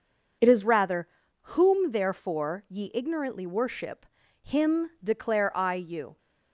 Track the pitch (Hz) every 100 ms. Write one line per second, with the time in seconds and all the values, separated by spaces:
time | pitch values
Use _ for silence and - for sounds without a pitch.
0 | _ _ _ _ 233 240 202 220 185 175
1 | 170 _ _ _ - - 381 392 359 214
2 | 190 185 - 156 147 185 _ 190 202 247
3 | 262 320 269 185 180 190 247 - 165 -
4 | _ _ _ _ - 285 311 320 330 _
5 | 185 220 - 214 202 - 185 185 165 165
6 | 131 - _ _ _